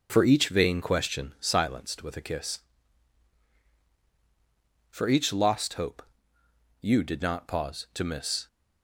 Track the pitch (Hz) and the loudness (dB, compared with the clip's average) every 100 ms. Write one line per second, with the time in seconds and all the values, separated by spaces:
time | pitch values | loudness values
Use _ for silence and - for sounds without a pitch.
0 | _ 113 113 147 - 95 90 87 - 87 | _ 4 6 4 4 4 4 2 0 -2
1 | - - 69 - - 92 78 65 - - | 0 -6 -8 -8 0 0 0 -6 -12 -12
2 | 80 78 - 78 - - _ _ _ _ | -10 -12 -8 -8 -6 -12 _ _ _ _
3 | _ _ _ _ _ _ _ _ _ _ | _ _ _ _ _ _ _ _ _ _
4 | _ _ _ _ _ _ _ _ _ - | _ _ _ _ _ _ _ _ _ -4
5 | 107 139 - 98 104 110 - - 85 - | 2 2 2 2 2 2 -4 -4 -6 -8
6 | - _ _ _ _ _ _ _ 98 120 | -20 _ _ _ _ _ _ _ 0 2
7 | 78 78 90 85 - 85 71 - - - | 2 -2 -2 -4 -4 -4 -4 -8 -12 -6
8 | 87 78 - - - _ _ _ | -4 -4 -6 -6 -8 _ _ _